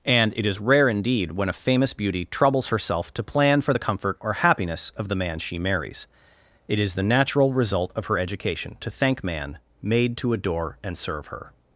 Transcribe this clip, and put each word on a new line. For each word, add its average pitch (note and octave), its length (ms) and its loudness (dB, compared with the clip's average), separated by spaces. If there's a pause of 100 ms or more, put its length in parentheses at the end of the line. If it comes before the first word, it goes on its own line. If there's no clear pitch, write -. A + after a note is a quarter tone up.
And A#2 320 4
it G#2+ 100 -2
is G2+ 140 0
rare C3 300 6
indeed G2+ 440 0
when F#2+ 160 0
a F2+ 40 -2
famous C3 400 2
beauty F#2 320 -2
troubles C3+ 420 2
herself F2+ 460 -2
to A#2 100 -4
plan C#3+ 380 4
for C#3 120 0
the B2 80 2
comfort G2 440 -2
or G#2+ 140 -2
happiness F2+ 640 0
of G#2 120 -6
the G2 80 -2
man F2 220 -2
she E2+ 200 -6
marries. F2+ 480 -2 (640)
It G#2 100 0
is G2+ 160 0
the F#2+ 80 0
natural C3+ 500 4
result G#2 420 0
of G#2 120 -6
her G2 120 0
education F2+ 640 -4
to A#2 100 -6
thank C3 340 -2
man D2 340 -6 (240)
made A#2+ 360 2
to A#2+ 140 0
adore E2+ 500 -2
and F2+ 160 -6
serve D2+ 300 -6
her. - 240 -14 (240)